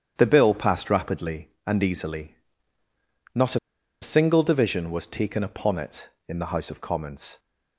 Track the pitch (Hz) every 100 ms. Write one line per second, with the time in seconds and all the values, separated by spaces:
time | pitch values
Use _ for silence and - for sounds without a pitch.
0 | _ - 117 147 113 101 107 92 - 101
1 | - 95 85 80 80 _ - 104 95 85
2 | 80 78 76 _ _ _ _ _ _ _
3 | _ _ _ 120 127 120 _ _ _ _
4 | - 156 160 165 156 143 110 - 82 85
5 | - - 107 107 98 - 107 87 71 -
6 | - _ - 85 85 85 - 76 - 82
7 | 76 71 - - _ _ _